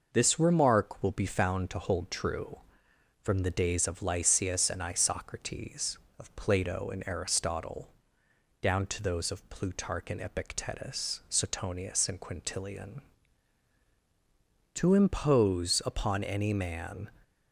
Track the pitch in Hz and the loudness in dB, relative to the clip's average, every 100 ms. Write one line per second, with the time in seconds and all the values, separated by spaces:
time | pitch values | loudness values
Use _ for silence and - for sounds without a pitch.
0 | _ 131 120 - 165 170 139 110 - - | _ 2 2 4 4 6 8 6 4 -2
1 | 98 - 95 - 92 92 90 92 - 90 | -2 0 -2 2 2 0 -2 -4 0 0
2 | 87 - 82 - - - - _ _ _ | 0 -4 -2 -4 -8 -14 -20 _ _ _
3 | _ _ - 95 92 85 87 87 - 82 | _ _ 0 0 0 2 2 2 -2 -2
4 | 92 87 85 - 92 90 - 95 87 92 | -2 0 2 2 0 0 -2 -2 -6 0
5 | - - - - - - - - - - | 0 -2 -8 -12 -10 -10 -10 -8 -8 -8
6 | _ - - - - 98 90 92 104 101 | _ -20 -18 -6 2 2 2 -4 -6 -6
7 | 95 87 87 - - 82 - - - _ | -6 -6 -2 -2 0 -4 -6 -10 -12 _
8 | _ _ _ _ _ _ 98 95 95 - | _ _ _ _ _ _ 0 2 -2 -4
9 | 101 85 - 95 - - 95 - - 87 | -2 -2 -4 -6 -12 -6 -6 -6 -6 -6
10 | - 95 95 - - - - - - - | -6 -8 -6 -8 -6 -8 -8 -10 -10 -8
11 | - - - - - - 95 90 95 - | -6 -8 -2 -2 -2 -4 -6 -6 -4 -2
12 | - 95 - 87 - 95 98 98 98 - | -2 -4 -10 -8 -6 -8 -8 -10 -12 -14
13 | - _ _ _ _ _ _ _ _ _ | -18 _ _ _ _ _ _ _ _ _
14 | _ _ _ _ _ _ _ - 170 196 | _ _ _ _ _ _ _ 2 6 8
15 | 202 - 147 135 101 90 87 - - - | 6 4 4 6 6 4 0 -2 -2 -2
16 | 113 98 101 101 104 104 90 82 87 98 | 0 -2 -2 -2 0 0 -2 -4 -8 -10
17 | 104 - _ _ _ | -12 -16 _ _ _